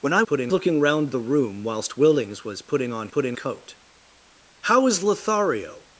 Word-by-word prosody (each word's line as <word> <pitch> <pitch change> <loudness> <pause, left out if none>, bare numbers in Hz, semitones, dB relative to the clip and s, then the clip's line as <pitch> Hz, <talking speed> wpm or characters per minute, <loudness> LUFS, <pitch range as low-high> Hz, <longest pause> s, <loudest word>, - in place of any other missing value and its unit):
"When 140 - 0
I - - +6
putting 145 - -1
looking 180 -5 +2
round 145 0 +2
the 130 -2 -3
room 115 -5 -1
whilst 110 0 -5
Willings 140 -8 +2
was 105 -3 -9
putting 130 -5 -3
on 110 -2 -7
putting 130 -1 -3
coat. 120 - -9 0.9
How 245 +4 +5
is 200 -6 +2
Lothario?" 210 - -1
145 Hz, 170 wpm, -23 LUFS, 115-185 Hz, 0.9 s, I